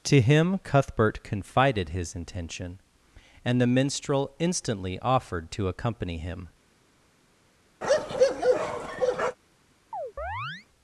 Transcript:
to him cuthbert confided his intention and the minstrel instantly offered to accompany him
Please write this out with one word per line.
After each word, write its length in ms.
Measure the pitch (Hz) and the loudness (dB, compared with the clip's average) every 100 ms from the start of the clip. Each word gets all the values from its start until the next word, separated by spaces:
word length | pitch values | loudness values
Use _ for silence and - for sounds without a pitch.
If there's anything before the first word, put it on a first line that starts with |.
to 140 | - 143 | 6 6
him 380 | 110 151 170 190 | 8 4 4 -2
cuthbert 640 | - 143 - - 107 - | 2 2 2 2 0 0
confided 640 | - 104 - - 135 107 82 | -8 -8 -2 2 2 2 -4
his 260 | 90 85 | -4 -6
intention 640 | 90 82 90 82 - 90 92 _ _ _ - - - | -8 -10 -10 -10 -10 -10 -12 _ _ _ -20 -20 -8
and 160 | 123 123 | 0 2
the 60 | 120 | 4
minstrel 640 | 127 135 - - 139 139 - | 4 2 -2 -2 -2 -2 -2
instantly 580 | 170 180 - 104 92 92 | -2 0 -4 -4 -4 -4
offered 520 | 120 131 - 90 80 | 0 0 0 -8 -6
to 160 | - 95 | -2 -2
accompany 500 | - 120 107 90 82 | -2 -4 -4 -6 -6
him 320 | 87 87 87 _ _ _ _ _ _ _ _ _ _ _ _ _ - 571 - - 508 - 508 453 - - - - 508 - 494 - _ _ _ _ _ 807 539 - 698 960 1077 1077 _ _ | -8 -10 -14 _ _ _ _ _ _ _ _ _ _ _ _ _ 0 2 0 2 2 4 2 2 0 -6 -10 -2 -2 0 -4 -4 _ _ _ _ _ -10 -10 -10 -8 -6 -8 -12 _ _